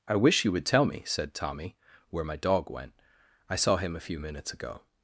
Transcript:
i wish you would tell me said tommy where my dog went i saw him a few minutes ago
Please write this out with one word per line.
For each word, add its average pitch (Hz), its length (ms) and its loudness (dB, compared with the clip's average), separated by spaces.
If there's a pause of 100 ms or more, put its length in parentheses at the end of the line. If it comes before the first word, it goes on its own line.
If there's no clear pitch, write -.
i 107 80 0
wish 117 280 6
you 104 80 2
would 87 140 -2
tell 135 200 4
me - 200 -4
said - 280 -4
tommy 73 420 -6 (340)
where 82 140 -4
my 76 120 -4
dog 92 340 2
went 64 240 -10 (560)
i 95 60 0
saw 95 220 4
him 87 180 -4
a 82 60 -8
few 82 200 -6
minutes 76 320 -8
ago - 300 -10 (220)